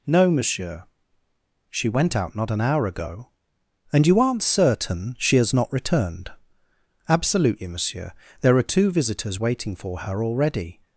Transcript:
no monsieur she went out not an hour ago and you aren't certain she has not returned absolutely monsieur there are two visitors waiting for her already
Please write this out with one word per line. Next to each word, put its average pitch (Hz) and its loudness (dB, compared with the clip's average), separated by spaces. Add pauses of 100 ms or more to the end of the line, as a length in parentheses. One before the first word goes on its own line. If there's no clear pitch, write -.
no 180 4
monsieur 92 -4 (840)
she - -4
went 135 0
out 95 -2
not 107 -4
an 107 -2
hour 131 0
ago 90 -8 (640)
and 147 6
you 185 6
aren't 254 0
certain 117 0
she - 2
has 120 4
not 123 0
returned 92 -2 (760)
absolutely 165 2
monsieur 90 -8 (280)
there 127 6
are 127 4
two 196 2
visitors 113 -4
waiting 110 -4
for 90 -8
her 98 -4
already 113 -2 (160)